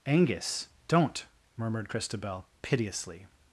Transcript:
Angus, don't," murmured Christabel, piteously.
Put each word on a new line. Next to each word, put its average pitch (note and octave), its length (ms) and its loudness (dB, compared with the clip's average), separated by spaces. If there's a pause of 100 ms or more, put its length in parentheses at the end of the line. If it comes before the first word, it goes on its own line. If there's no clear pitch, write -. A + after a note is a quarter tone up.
Angus, C#3 600 2 (200)
don't," - 400 2 (300)
murmured A2+ 320 -4
Christabel, G2+ 600 -6 (160)
piteously. G2 680 -4 (220)